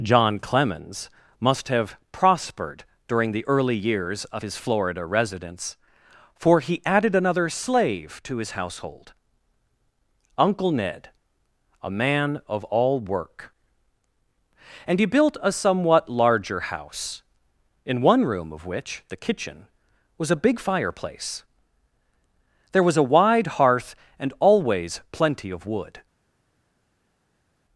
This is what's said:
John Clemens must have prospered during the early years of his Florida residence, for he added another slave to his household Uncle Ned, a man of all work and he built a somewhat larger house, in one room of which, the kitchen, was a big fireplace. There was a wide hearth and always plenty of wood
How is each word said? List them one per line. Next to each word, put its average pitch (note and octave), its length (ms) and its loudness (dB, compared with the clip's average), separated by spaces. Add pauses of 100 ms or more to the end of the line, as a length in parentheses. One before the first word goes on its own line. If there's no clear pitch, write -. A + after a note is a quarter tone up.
John A2 360 4
Clemens F#2+ 680 -2 (300)
must C3 280 0
have A#2 300 -2 (140)
prospered B2+ 720 0 (240)
during A2+ 240 0
the G#2+ 160 -4
early C3+ 280 2
years G2+ 500 -4
of A2 180 -10
his G#2 160 -10
Florida F2+ 480 -4
residence, F#2 720 -4 (580)
for E3+ 260 4
he E3 240 -6
added G3 300 2
another F3+ 340 2
slave C3+ 760 -2
to C3 120 -6
his A2 140 -6
household - 600 -10 (1200)
Uncle F#3 340 2
Ned, G2+ 400 -4 (680)
a F#2 100 -8
man C#3+ 560 -2
of G#2 180 -6
all B2+ 340 0
work F#2 540 -8 (1300)
and F3 120 0
he G#3+ 80 4
built C#4+ 340 2
a G3 100 0
somewhat F3 600 2
larger A#2 500 2
house, - 640 -10 (640)
in B2 160 -2
one A3 220 4
room F2 280 -4
of D#2+ 140 -14
which, F#2 420 -8
the - 80 -10
kitchen, F2 480 -8 (540)
was D#3+ 120 -4
a E3+ 60 2
big A#3 220 2
fireplace. - 840 -6 (1300)
There F#3 100 6
was E3+ 140 4
a D#3 60 6
wide F#3+ 440 4 (120)
hearth B2 360 4 (240)
and C3+ 120 -4 (100)
always A#2+ 600 2 (100)
plenty D3+ 380 -2
of F2+ 160 -8
wood G2+ 360 -8 (1700)